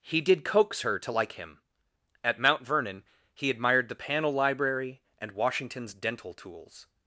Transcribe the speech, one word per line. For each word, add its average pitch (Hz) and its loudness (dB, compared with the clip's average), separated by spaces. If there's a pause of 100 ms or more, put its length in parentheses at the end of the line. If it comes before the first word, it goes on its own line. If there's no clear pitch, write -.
He 160 -2
did 160 4
coax - 4
her 104 0
to - -6
like 110 0
him. 80 -14 (640)
At 120 0
Mount 135 4
Vernon 120 0 (300)
he 139 -2
admired 123 2
the 120 -8
panel 151 -2
library 135 0 (160)
and 107 -10
Washington's 117 -4
dental 101 -6
tools. - -16 (180)